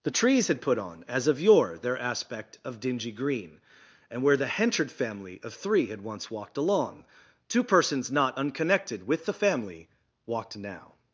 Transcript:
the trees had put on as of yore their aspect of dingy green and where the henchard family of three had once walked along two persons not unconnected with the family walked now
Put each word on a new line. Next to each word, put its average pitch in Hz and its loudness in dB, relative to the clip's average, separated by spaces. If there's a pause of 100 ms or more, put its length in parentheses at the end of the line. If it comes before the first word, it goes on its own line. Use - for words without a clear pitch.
the 139 -2
trees 240 4
had 143 0
put 123 2
on 85 -12
as 123 0
of 139 2
yore 151 6
their 123 -4
aspect 120 -8
of 123 -8
dingy 120 -4
green 107 -6 (500)
and 123 -6
where 143 6
the 131 0
henchard 202 0
family 101 -6
of 113 -10
three 196 0
had 101 -10
once 107 -10
walked 104 -8
along 151 -2 (420)
two 240 2
persons 147 2
not 135 0
unconnected 143 0
with 156 -2
the 202 -2
family 110 -2 (360)
walked 113 -6
now 98 -12 (200)